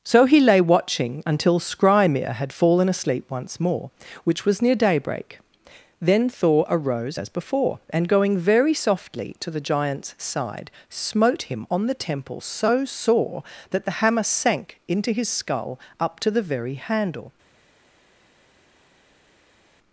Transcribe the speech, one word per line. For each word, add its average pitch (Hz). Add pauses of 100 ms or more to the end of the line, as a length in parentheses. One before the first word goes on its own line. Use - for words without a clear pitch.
So 240
he 285
lay 214
watching 151
until 170
Skrymir 175
had 131
fallen 175
asleep 151
once 127
more, 165 (320)
which 165
was 202
near 247
daybreak; - (600)
then 208
Thor 160
arose 135
as -
before, - (100)
and 170
going 202
very 226
softly -
to -
the 156
giant's 143
side, - (200)
smote -
him 113
on 190
the 262
temple 139
so 247
sore 214 (260)
that 196
the -
hammer 226
sank -
into 202
his 220
skull - (220)
up 165
to 214
the 220
very 135
handle. 180 (2500)